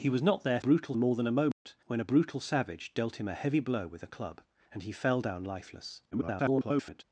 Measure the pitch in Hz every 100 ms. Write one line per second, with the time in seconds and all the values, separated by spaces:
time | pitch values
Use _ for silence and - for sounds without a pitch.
0 | 139 127 165 190 139 120 123 165 - 117
1 | 123 120 117 123 151 - - - _ 117
2 | 110 139 165 135 - 147 110 85 - -
3 | 117 - 104 85 143 151 127 120 87 85
4 | - - 95 80 _ _ _ 104 92 98
5 | 131 127 113 90 92 95 - - - -
6 | _ 120 - 95 131 135 - 143 - -
7 | -